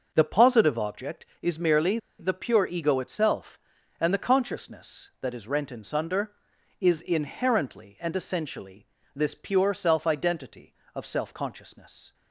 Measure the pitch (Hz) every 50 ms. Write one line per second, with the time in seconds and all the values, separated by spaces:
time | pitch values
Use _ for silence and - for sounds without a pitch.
0 | _ _ _ - 156 - - 196 233 254 247 240 185 156 117 113 107 104 - -
1 | 127 139 170 _ - _ _ _ - 175 160 156 170 160 151 151 160 180 214 233
2 | _ _ _ - 170 180 180 - - - 233 214 185 - 170 175 143 147 139 131
3 | 127 - - - 214 214 147 95 - - - _ _ _ _ _ _ _ _ _
4 | 160 175 185 196 - - 254 269 247 - 175 - - - 110 85 - - - -
5 | - - _ _ - 127 120 117 98 110 139 147 143 - 127 113 104 - 147 151
6 | 160 165 185 196 214 208 _ _ _ _ _ _ _ _ _ _ 190 180 170 160
7 | - - 175 156 147 135 - - 247 262 240 196 147 117 - - 104 101 101 _
8 | 165 170 156 185 - - 185 170 156 143 - 120 95 95 95 107 _ _ _ _
9 | _ _ _ 135 151 147 - - - - 196 185 190 202 190 - - 170 160 156
10 | - 165 156 143 175 175 175 160 135 - - - - - _ _ _ _ _ 135
11 | - - - 143 113 - - - 143 127 110 - 104 - - - 92 - - -
12 | - - _ _ _ _